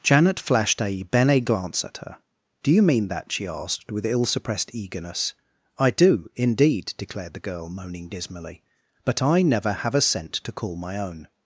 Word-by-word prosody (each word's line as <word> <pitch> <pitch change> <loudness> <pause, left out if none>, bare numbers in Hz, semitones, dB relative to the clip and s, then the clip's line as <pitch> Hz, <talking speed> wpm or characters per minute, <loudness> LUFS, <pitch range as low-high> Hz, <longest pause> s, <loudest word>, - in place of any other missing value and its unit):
Janet 165 +7 +6
flashed 110 +1 +2
a 100 -3 -3
bene 125 +8 +4
glance 100 -8 -1
at - - -12
her. - - -14 0.5
"Do 140 - +3
you 195 +7 +7
mean 130 - +4
that?" 95 - -7
she - - -2
asked - - -5
with 105 +1 -4
ill 120 +2 +1
suppressed 110 -4 -2
eagerness. 95 -6 -5 0.4
"I 135 -1 +4
do, 180 +7 +5
indeed," 125 - +2
declared - - -9
the - - -11
girl, 85 -2 -8
moaning 90 -1 -11
dismally; 90 -3 -10 0.4
"but - - 0
I 165 +8 +4
never 110 - +2
have 115 +7 -3
a 145 - +4
cent 80 - +2
to - - -4
call 85 - -7
my 90 +3 -8
own." 90 -6 -8
105 Hz, 185 wpm, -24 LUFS, 90-130 Hz, 0.5 s, you